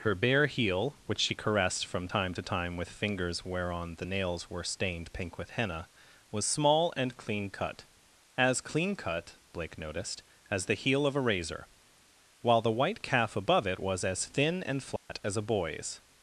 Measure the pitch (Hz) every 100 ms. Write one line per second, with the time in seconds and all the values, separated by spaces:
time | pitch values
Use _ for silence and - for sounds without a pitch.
0 | 110 92 120 135 147 - 107 92 127 -
1 | - 107 - 107 - 104 92 - - 95
2 | 90 110 92 85 92 95 87 87 87 -
3 | 104 98 87 85 92 90 90 87 85 82
4 | 87 98 92 87 - 90 - - 98 85
5 | 82 - 90 - 82 - 107 82 - -
6 | - - _ 107 - - 147 156 170 -
7 | 127 - - 104 101 - 90 - - -
8 | _ _ _ - 127 127 - 156 180 196
9 | 95 85 - - - 92 80 - 78 78
10 | - - - - - 98 92 104 135 139
11 | 143 139 123 95 82 82 - - - _
12 | _ _ _ _ 120 117 113 110 156 226
13 | - 127 110 107 95 180 98 92 95 92
14 | 98 92 - - 147 180 - 135 - -
15 | - - 107 104 104 107 80 78 - -
16 | _ _